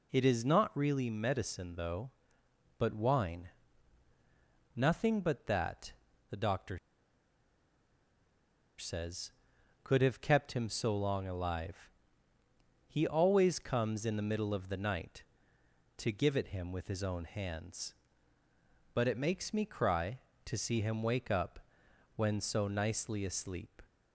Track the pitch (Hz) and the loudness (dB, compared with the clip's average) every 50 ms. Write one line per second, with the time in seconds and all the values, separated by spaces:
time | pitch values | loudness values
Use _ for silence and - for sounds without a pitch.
0 | _ _ - 131 123 131 123 117 113 135 156 196 220 - - 147 143 147 143 135 | _ _ 2 4 6 6 4 4 4 4 6 6 4 4 0 0 2 2 2 0
1 | 127 117 110 107 110 123 143 123 98 - - - 92 87 87 87 85 85 85 92 | 0 -2 -2 0 0 0 0 0 -2 -4 -6 -8 -8 -8 -6 -4 -2 -2 -2 -4
2 | 120 135 _ _ _ _ _ _ _ _ _ _ _ _ _ _ 117 110 - 107 | -6 -8 _ _ _ _ _ _ _ _ _ _ _ _ _ _ 0 0 0 2
3 | 107 123 143 135 104 85 85 87 90 92 - _ _ _ _ - _ _ _ _ | 2 2 4 4 2 -2 -4 -8 -12 -16 -20 _ _ _ _ -20 _ _ _ _
4 | _ _ _ _ _ _ _ _ _ _ _ _ _ _ _ 117 127 151 170 - | _ _ _ _ _ _ _ _ _ _ _ _ _ _ _ 2 2 2 2 2
5 | - 226 220 214 175 175 143 - _ - 107 92 82 - - _ - - - _ | 0 0 0 2 0 0 -2 -2 _ 0 0 0 0 -2 -4 _ -16 -18 -18 _
6 | _ _ _ _ _ _ - 98 107 104 95 92 - - 95 87 _ _ _ _ | _ _ _ _ _ _ -6 -2 0 0 0 -2 -4 -8 -10 -10 _ _ _ _
7 | _ _ _ _ _ _ _ _ _ _ _ _ _ _ _ _ _ _ _ _ | _ _ _ _ _ _ _ _ _ _ _ _ _ _ _ _ _ _ _ _
8 | _ _ _ _ _ _ _ _ _ _ _ _ _ _ _ - - - - 85 | _ _ _ _ _ _ _ _ _ _ _ _ _ _ _ -14 -10 -6 -6 -4
9 | 85 85 87 - - - _ _ _ _ _ _ _ _ _ _ _ - 135 127 | -4 -6 -6 -8 -12 -12 _ _ _ _ _ _ _ _ _ _ _ 2 4 4
10 | 127 135 113 - - - 156 139 - - - 127 117 104 - - - 113 104 101 | 4 4 2 -2 2 4 4 4 4 0 -4 -4 -2 -2 -4 0 0 0 2 2
11 | 101 98 98 98 95 95 92 90 90 87 85 82 82 82 - - - - _ _ | 2 0 0 0 -2 -4 -4 -2 0 0 0 -2 -4 -6 -10 -14 -20 -20 _ _
12 | _ _ _ _ _ _ _ _ _ _ _ _ _ _ _ _ _ _ - 147 | _ _ _ _ _ _ _ _ _ _ _ _ _ _ _ _ _ _ 0 0
13 | 160 - 147 156 175 190 202 196 185 185 156 - - - - 120 110 110 110 104 | 0 2 4 4 4 6 6 6 6 4 2 -2 -6 -2 0 0 0 0 -2 -2
14 | 107 117 107 104 104 104 110 107 110 104 104 95 92 95 98 92 101 104 98 85 | -2 -2 -2 0 0 0 0 0 0 0 -2 -2 -2 -4 -6 -2 -2 -2 -2 -4
15 | - - _ - - _ _ _ _ _ _ _ _ _ _ _ _ _ _ - | -6 -10 _ -20 -20 _ _ _ _ _ _ _ _ _ _ _ _ _ _ -4
16 | - 120 104 98 139 151 139 131 98 - - 95 87 92 92 92 - - 101 92 | -4 -4 0 2 2 2 2 2 -2 -2 -6 -6 -6 -4 -6 -6 -4 -4 -4 -2
17 | 98 95 90 87 82 - - 104 98 90 82 80 87 87 - - - - _ _ | -2 -2 -2 -4 -6 -8 -8 -6 -6 -6 -6 -8 -10 -12 -12 -10 -12 -12 _ _
18 | _ _ _ _ _ _ _ _ _ _ _ _ _ _ _ _ _ _ _ 123 | _ _ _ _ _ _ _ _ _ _ _ _ _ _ _ _ _ _ _ 0
19 | 120 123 107 113 139 160 190 - - - - 214 214 - - - 123 101 87 85 | 0 0 0 0 -2 -2 -2 -4 -6 -4 -2 -2 -2 -4 -2 0 2 4 4 2
20 | 85 95 127 - _ _ _ _ _ - - 107 - - 120 113 101 110 110 110 | 0 -2 -6 -10 _ _ _ _ _ -6 -6 -4 -2 0 0 0 2 0 0 0
21 | 110 113 120 131 - - 107 90 85 - - - - _ _ _ _ - - _ | 0 0 0 -2 0 0 0 0 0 -2 -6 -18 -20 _ _ _ _ -20 -20 _
22 | _ _ _ - 110 107 107 104 - - - 110 101 104 101 104 104 110 110 - | _ _ _ 0 2 2 2 0 -2 -2 0 0 0 0 0 0 0 0 -2 -4
23 | - - 110 104 98 92 - - - 98 92 87 - - _ - - _ _ _ | -4 -4 -4 -4 -4 -4 -4 -6 -6 -6 -8 -8 -8 -10 _ -20 -20 _ _ _
24 | _ _ | _ _